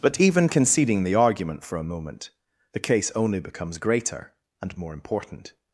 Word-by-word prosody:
But -, -, +2 dB
even 180 Hz, -2 st, +5 dB
conceding 130 Hz, -8 st, +4 dB
the 90 Hz, +1 st, -1 dB
argument 95 Hz, -10 st, +2 dB
for 90 Hz, -, -7 dB
a 80 Hz, -, -7 dB
moment, 80 Hz, -3 st, -10 dB, 0.4 s
the -, -, -5 dB
case -, -, +1 dB
only 110 Hz, -3 st, -1 dB
becomes 85 Hz, -2 st, -10 dB
greater 115 Hz, +6 st, -2 dB, 0.3 s
and 95 Hz, -2 st, -9 dB
more 85 Hz, -3 st, -11 dB
important. 75 Hz, -, -9 dB
95 Hz, 165 wpm, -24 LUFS, 85-120 Hz, 0.4 s, even